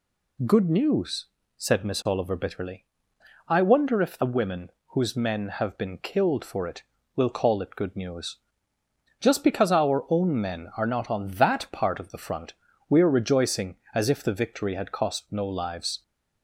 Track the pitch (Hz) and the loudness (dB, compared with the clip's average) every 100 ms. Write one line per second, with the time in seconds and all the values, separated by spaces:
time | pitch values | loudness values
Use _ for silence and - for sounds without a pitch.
0 | _ _ _ - 120 220 180 165 302 170 | _ _ _ -6 4 4 6 2 2 0
1 | 87 - - _ _ _ - 107 101 95 | -2 -8 -12 _ _ _ 0 0 0 -4
2 | 107 95 90 92 - - 92 95 _ _ | -2 -2 -2 -4 -6 -6 -10 -10 _ _
3 | _ _ _ - - 170 190 262 285 220 | _ _ _ -20 -2 0 4 4 4 0
4 | 175 - 131 123 98 90 87 _ _ 135 | 0 -2 -2 0 -2 -4 -10 _ _ -2
5 | 117 120 117 107 101 - 107 - 98 92 | 0 0 -2 -2 -4 -4 -6 -4 -8 -8
6 | - 196 190 131 - 98 85 - _ _ | -4 0 0 0 -4 -6 -6 -10 _ _
7 | _ - 127 - 123 104 - - 98 95 | _ -2 -2 2 2 2 -4 -6 -6 -6
8 | 92 87 - - _ _ _ _ _ _ | -8 -8 -12 -14 _ _ _ _ _ _
9 | _ _ 247 277 294 - 196 175 147 135 | _ _ 0 4 0 2 2 4 4 0
10 | - 170 180 131 98 85 87 - 113 123 | 2 2 2 0 -2 -6 -10 -4 -2 -2
11 | 113 107 98 95 151 294 - - 101 87 | -2 -4 -4 2 2 2 -6 -2 -2 -2
12 | 104 - - 82 85 _ _ _ _ 147 | -10 -14 -8 -8 -8 _ _ _ _ 4
13 | 175 131 110 135 123 - 92 - _ 110 | 6 4 4 2 2 -2 -6 -8 _ -2
14 | 110 - - 98 117 - 104 95 95 - | 0 0 -2 -2 -4 -2 -4 -4 -6 -4
15 | 104 - _ 104 98 92 87 85 - - | -4 -4 _ -6 -4 -4 -6 -6 -8 -10
16 | _ _ _ _ | _ _ _ _